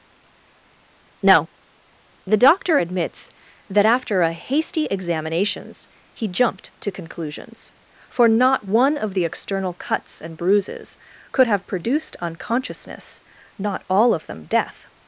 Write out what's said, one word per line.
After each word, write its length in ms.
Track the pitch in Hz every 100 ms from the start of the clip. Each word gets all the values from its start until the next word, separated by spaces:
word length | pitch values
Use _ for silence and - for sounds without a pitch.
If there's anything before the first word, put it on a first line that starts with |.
| _ _ _ _ _ _ _ _ _ _ _ _
No; 260 | 196 175 160 _ _ _ _ _ _ _ -
the 100 | 202
doctor 420 | 247 381 - 302
admits 520 | 170 180 156 - - - - _ _
that 180 | 202 208
after 360 | 254 - 196
a 100 | 165
hasty 540 | 170 - 285 311 320 302
examinations 1000 | 190 175 160 156 165 214 - 208 - - _ _
he 160 | - 208
jumped 440 | 180 247 190 - _
to 100 | -
conclusions, 800 | - 165 - 156 151 - - - _ _ _ -
for 200 | - 233
not 400 | 220 254 262 190
one 300 | 214 269 311
of 180 | 208
the 100 | 185
external 500 | 170 - - 196 190
cuts 460 | 170 - 226 - -
and 160 | 165 160
bruises 600 | 175 208 190 76 - - - - -
could 140 | - 247
have 200 | 202 -
produced 500 | 185 190 294 - -
unconsciousness 1000 | 170 165 - 240 262 - - - - - _ - - -
not 260 | 202 190 -
all 240 | 190 240
of 120 | 170 -
them 180 | 80
death. 440 | 110 226 - - - _